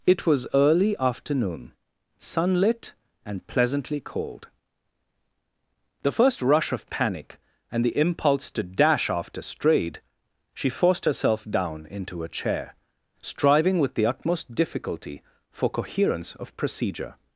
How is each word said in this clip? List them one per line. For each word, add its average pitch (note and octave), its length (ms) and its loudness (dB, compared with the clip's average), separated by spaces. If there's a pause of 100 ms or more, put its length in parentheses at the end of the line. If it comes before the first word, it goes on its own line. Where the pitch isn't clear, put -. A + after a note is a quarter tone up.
It F3+ 180 2
was C3+ 280 2
early E3 440 4
afternoon, A2+ 760 -2 (440)
sunlit F#3 760 0 (300)
and G#2 240 -8
pleasantly C3+ 540 0
cold. - 480 -8 (1500)
The C#3 100 2
first B3+ 300 4
rush C#3+ 320 4
of - 160 -6
panic G2 500 -4 (340)
and A#2 120 0
the B2 120 0
impulse D3+ 560 2
to A2+ 100 -2
dash A#2+ 480 2
after F2 320 -4
strayed, A2+ 580 0 (540)
she - 140 -2
forced F3 380 2
herself B2 440 0
down E2+ 380 -2
into F#2 360 -6
a E2 60 -4
chair, E2 480 -4 (460)
striving D#3 560 2
with C#3 160 0
the G#2+ 120 2
utmost C#3+ 480 -2
difficulty - 680 -4 (280)
for - 200 0
coherence A2 640 -2
of - 240 -12
procedure. F#2 580 -4 (200)